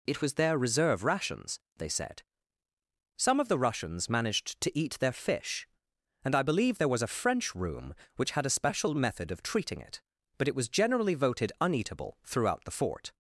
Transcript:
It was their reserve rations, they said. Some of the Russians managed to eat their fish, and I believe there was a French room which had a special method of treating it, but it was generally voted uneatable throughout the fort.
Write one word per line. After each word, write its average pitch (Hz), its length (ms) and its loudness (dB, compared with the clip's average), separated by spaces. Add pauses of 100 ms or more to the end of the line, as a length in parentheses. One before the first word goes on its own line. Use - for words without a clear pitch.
It 143 140 -2
was 143 120 0
their 160 240 4
reserve 123 460 2
rations, 143 560 -2 (180)
they 80 120 -4
said. - 340 -4 (920)
Some 262 220 4
of 277 80 0
the 175 120 2
Russians 90 500 0
managed 117 520 0
to - 160 0
eat 151 220 -2
their 131 120 2
fish, - 560 -4 (560)
and 139 100 2
I 135 80 4
believe 196 360 2
there 151 100 2
was 120 140 2
a 117 40 0
French - 480 0
room 82 400 -4 (220)
which 131 160 0
had 139 140 0
a 135 40 0
special - 440 0
method 113 360 0
of 90 120 -6
treating - 380 -2
it, - 200 -16 (380)
but 135 100 2
it 131 80 0
was 123 120 -2
generally 220 460 2
voted 123 460 2
uneatable 123 640 -2
throughout 107 400 0
the - 60 -10
fort. - 420 -4 (160)